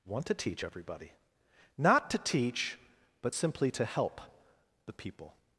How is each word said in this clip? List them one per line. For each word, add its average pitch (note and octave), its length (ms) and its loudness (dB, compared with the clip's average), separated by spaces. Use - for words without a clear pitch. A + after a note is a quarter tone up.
Want A2 220 -4
to G#3+ 60 0
teach F2+ 320 -2
everybody." E2 480 -10
"Not G#3 320 6
to - 80 2
teach - 600 0
but - 140 -2
simply C#3 380 2
to A#2+ 140 0
help - 360 0
the - 60 -12
people." - 440 -12